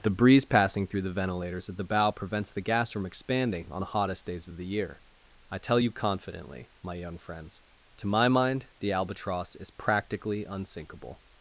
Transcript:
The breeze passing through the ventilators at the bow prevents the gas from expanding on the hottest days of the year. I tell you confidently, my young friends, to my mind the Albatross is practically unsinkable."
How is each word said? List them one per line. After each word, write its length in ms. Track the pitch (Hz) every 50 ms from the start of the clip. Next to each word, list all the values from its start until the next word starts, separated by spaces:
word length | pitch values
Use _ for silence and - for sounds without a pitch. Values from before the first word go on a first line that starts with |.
| -
The 60 | 107
breeze 360 | 95 95 120 127 135 135 131
passing 420 | - - 107 98 98 - 104 98
through 160 | - - 98 92
the 80 | 95
ventilators 580 | 90 98 95 95 90 90 90 87 87 92 - -
at 80 | 92
the 60 | 92 98
bow 260 | 87 107 107 104 107
prevents 420 | 107 - 101 92 110 104 101 -
the 100 | - 104
gas 280 | 92 - 110 117 120 -
from 160 | - 107 95
expanding 640 | 90 - - - - 131 131 127 120 95 85 78 -
on 120 | 69 92
the 60 | 95
hottest 400 | - - 107 101 95 92 - -
days 200 | - 90 87 82
of 100 | 87 82
the 80 | 85 90
year. 380 | 92 98 107 98 80 71 - - - - - - - - - - -
I 80 | 95 92
tell 220 | - - 120 123
you 120 | 123 117
confidently, 760 | - - - 104 98 92 - - 90 90 73 64 71 - 127 - - - -
my 100 | 95 87
young 240 | 87 87 87 85
friends, 460 | 82 - - 85 80 80 82 - - - _ - _ - - -
to 80 | - -
my 240 | 101 104 110 120 127
mind 380 | 127 127 127 131 131 135 - - - -
the 120 | - 101
Albatross 640 | 95 92 95 90 98 - - 101 92 87 87 - -
is 160 | - 95 -
practically 760 | - - - - 107 104 - - 107 101 - 107 104 104 104
unsinkable." 760 | - 98 98 95 - - 85 80 - - 78 71 62 - - - - - -